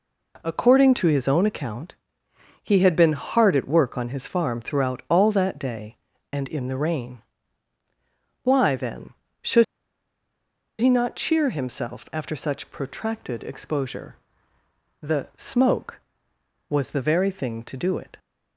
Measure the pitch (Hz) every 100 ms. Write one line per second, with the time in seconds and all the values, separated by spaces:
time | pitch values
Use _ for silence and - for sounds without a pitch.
0 | _ _ _ _ - - 240 262 269 247
1 | 170 147 135 147 208 - 123 110 175 -
2 | _ _ _ _ _ _ - 196 185 160
3 | 165 143 - 233 214 143 - 160 131 -
4 | 120 135 - 180 151 117 - 143 131 127
5 | _ 175 214 202 185 - 131 113 107 -
6 | _ _ _ 143 135 151 127 131 156 156
7 | 123 120 _ _ _ _ _ _ _ _
8 | _ _ _ _ - 269 180 131 123 120
9 | 123 - _ _ - 233 233 _ _ _
10 | _ _ _ _ _ _ _ - 254 247
11 | 240 - - 320 285 151 127 - 120 117
12 | - 156 - 151 151 - - - 135 -
13 | 220 220 - 117 - 131 - 147 131 -
14 | - - _ _ _ _ _ _ _ _
15 | 147 151 - - - 240 254 123 - -
16 | _ _ _ _ _ _ _ 147 135 139
17 | 127 165 196 190 127 113 113 131 180 156
18 | - - _ _ _